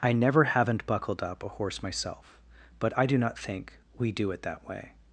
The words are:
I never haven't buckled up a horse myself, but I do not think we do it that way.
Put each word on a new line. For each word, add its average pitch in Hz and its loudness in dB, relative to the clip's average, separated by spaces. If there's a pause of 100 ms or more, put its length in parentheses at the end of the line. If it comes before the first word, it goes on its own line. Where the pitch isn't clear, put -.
I 123 4
never 135 6
haven't 117 2
buckled 104 -2
up 90 -6
a 104 -8
horse - -6
myself, - -8 (400)
but 113 2
I 131 4
do 135 4
not 117 0
think 95 -8 (240)
we 113 0
do 101 0
it 87 -6
that 82 -6
way. 98 -12 (200)